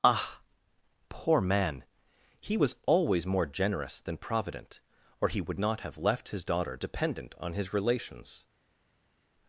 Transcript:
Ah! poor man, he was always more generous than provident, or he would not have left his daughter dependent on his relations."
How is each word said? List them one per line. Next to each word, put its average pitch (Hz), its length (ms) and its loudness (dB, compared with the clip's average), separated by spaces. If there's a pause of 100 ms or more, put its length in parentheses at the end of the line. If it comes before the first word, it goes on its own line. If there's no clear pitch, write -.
Ah! - 380 4 (680)
poor 160 300 2
man, 92 440 0 (560)
he - 180 -4
was 156 220 2 (100)
always 123 380 4
more 92 200 2
generous 78 540 -2
than 87 160 -4
provident, 92 640 -4 (400)
or 101 80 2
he 92 140 0
would 85 180 -2
not 107 220 0
have 80 180 -8
left 101 300 0
his 95 160 -6
daughter 85 320 -2
dependent 85 640 -4
on 85 160 -6
his 95 180 -4
relations." 104 720 -2 (1040)